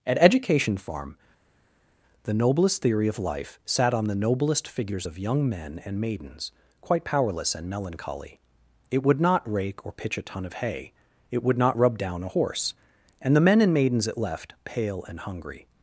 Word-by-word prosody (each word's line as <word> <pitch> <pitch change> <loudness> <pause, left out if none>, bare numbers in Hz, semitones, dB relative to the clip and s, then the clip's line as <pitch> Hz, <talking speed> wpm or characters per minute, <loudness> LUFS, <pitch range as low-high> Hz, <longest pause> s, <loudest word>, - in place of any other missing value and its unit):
At 125 - +1
Education 170 - +6
Farm, 95 - -10 1.1
the 105 - -3
noblest 145 - +3
theory 110 -4 +2
of 110 - -3
life 75 -8 -6
sat 125 -2 +3
on 110 -3 0
the 105 - -2
noblest 130 +9 +1
figures 100 -7 -5
of 85 0 -9
young 130 +8 0
men 85 -7 -7
and 100 0 -6
maidens, 105 -11 -6 0.3
quite 170 -1 0
powerless 125 - 0
and 85 +3 -9
melancholy. 95 -5 -9 0.5
It 130 +1 0
would 140 +2 +4
not 180 -4 +3
rake 100 -2 -4
or - - -8
pitch - - -5
a - - -6
ton 95 - -9
of 90 - -7
hay; - - -7 0.3
it 120 -1 -3
would 125 0 +2
not 125 -1 +4
rub 120 -2 +4
down 90 -2 -5
a 95 - -7
horse; - - -1 0.5
and 140 +3 +3
the 150 - +7
men 200 +5 +8
and 195 -6 +6
maidens 125 -6 +3
it - - -4
left 105 -9 -6
pale 100 -6 -4
and 85 - -13
hungry. 85 -8 -11
110 Hz, 185 wpm, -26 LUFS, 95-135 Hz, 1.1 s, men